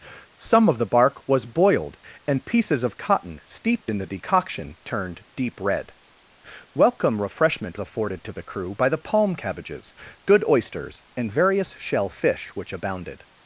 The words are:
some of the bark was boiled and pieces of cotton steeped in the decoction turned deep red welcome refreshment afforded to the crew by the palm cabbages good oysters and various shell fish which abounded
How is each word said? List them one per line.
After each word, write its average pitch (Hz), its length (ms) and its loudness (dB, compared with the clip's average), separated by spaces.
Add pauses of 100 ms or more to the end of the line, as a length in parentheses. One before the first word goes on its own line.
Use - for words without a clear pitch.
(340)
some 226 320 4
of 127 120 2
the 117 80 2
bark 123 400 4
was 135 180 2
boiled 117 540 2 (280)
and 139 160 0
pieces 175 400 0
of 120 140 -4
cotton 87 480 -2
steeped - 460 -4
in 107 100 -2
the 95 80 -4
decoction 95 800 -2
turned 92 400 -6 (100)
deep 123 260 -4
red 92 320 0 (800)
welcome 147 480 2
refreshment 104 600 -2
afforded 98 420 -4
to 107 100 -10
the 92 120 -12
crew 98 320 -8
by 127 140 2
the 147 140 -4
palm 214 300 0
cabbages 85 600 -10 (280)
good 202 240 6
oysters 98 540 0 (140)
and 117 160 -4
various 185 480 2
shell 101 300 0
fish - 400 -2
which - 220 -8
abounded 92 520 -8 (220)